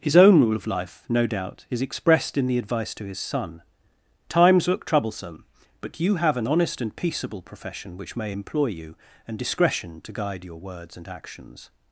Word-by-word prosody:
His 155 +1 +3
own 185 -3 +11
rule 110 -3 +2
of 110 - -7
life, 90 0 -6
no 120 0 +2
doubt, 100 -4 -7
is 120 -1 -3
expressed 160 +4 +2
in 130 -2 +1
the 125 -1 0
advice 115 -1 -4
to - - -10
his 100 -2 -8
son: 85 0 -5 0.7
Times 175 +1 +6
look 180 +1 -1
troublesome, 110 - -2 0.4
but - - -11
you 190 +5 +2
have 165 -5 +1
an 115 -2 -2
honest 165 +5 +1
and 115 -4 -5
peaceable 135 - -4
profession 90 +1 -12
which 95 - -11
may 110 -3 -5
employ 115 +9 -2
you, 80 -6 -9 0.3
and - - -8
discretion 80 -2 -1
to - - -13
guide 100 -5 -6
your 85 -2 -13
words 85 -2 -13
and 85 - -15
actions.' - - -14
110 Hz, 190 wpm, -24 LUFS, 95-150 Hz, 0.7 s, own